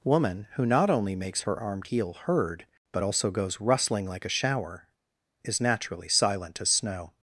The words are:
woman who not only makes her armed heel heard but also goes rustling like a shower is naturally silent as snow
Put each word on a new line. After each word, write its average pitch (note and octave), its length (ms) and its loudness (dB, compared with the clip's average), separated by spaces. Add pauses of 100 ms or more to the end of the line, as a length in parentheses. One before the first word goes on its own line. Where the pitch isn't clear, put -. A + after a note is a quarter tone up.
woman A2+ 500 2
who B2+ 120 0
not C3+ 240 4
only G#2 260 2
makes F#2 280 -4
her G#2 160 0
armed G2+ 280 -6
heel G#2 280 -2
heard F2+ 540 -2 (260)
but - 100 0
also G2+ 300 0
goes F#2+ 300 -2
rustling G#2+ 460 2
like F#2 180 -8
a F2+ 40 -6
shower G#2 600 -4 (540)
is - 160 -2
naturally G#2+ 480 0
silent F#2+ 540 0
as - 80 0
snow F2+ 420 -2 (200)